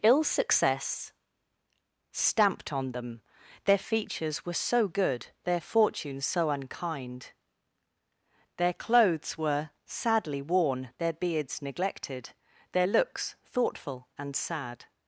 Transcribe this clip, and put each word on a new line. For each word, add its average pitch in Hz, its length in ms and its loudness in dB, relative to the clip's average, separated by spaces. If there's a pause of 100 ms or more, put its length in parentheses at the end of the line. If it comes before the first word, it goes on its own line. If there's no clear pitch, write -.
Ill 269 200 6
success - 880 0 (960)
stamped - 640 0
on 135 180 -2
them. 120 300 -8 (440)
Their 196 120 6
features - 680 -4
were 175 80 -4
so 233 340 2
good, 160 400 0 (160)
their 175 180 0
fortunes 143 640 0
so 165 240 0
unkind. 135 800 -4 (1300)
Their 175 160 2
clothes 214 640 2
were 156 340 0 (140)
sadly 190 560 0
worn, 143 560 2
their 170 160 0
beards 160 480 -2
neglected, 139 720 -6 (400)
their 180 160 2
looks - 600 0
thoughtful - 720 -2
and 143 200 -6
sad. 131 480 -6 (240)